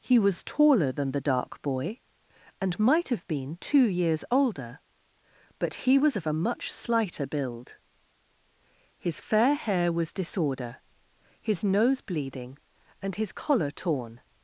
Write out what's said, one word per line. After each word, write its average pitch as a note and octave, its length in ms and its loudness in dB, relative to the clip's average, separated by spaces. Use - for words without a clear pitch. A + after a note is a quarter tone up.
He B3 160 4
was G3 260 2
taller B3 480 4
than C#3 200 -2
the C#3 100 -2
dark - 400 -2
boy C#3+ 380 -4
and F#3+ 200 -2
might C4+ 300 2
have G#3+ 180 -4
been C#3+ 300 -4
two - 280 4
years F3 460 0
older, G#3+ 480 -2
but - 260 -4
he C4 120 4
was C#4 200 2
of E3+ 100 -4
a D3+ 80 0
much F3 380 -2
slighter A3 540 -2
build. B2+ 500 -6
His - 220 -4
fair A#3 340 2
hair F3+ 380 0
was E3 200 -2
disorder, C3+ 680 -4
his G#3 240 -2
nose G#3+ 380 2
bleeding, C3+ 560 -6
and G3 140 -4
his G#3+ 160 -2
collar F#3 380 0
torn. B2 520 -4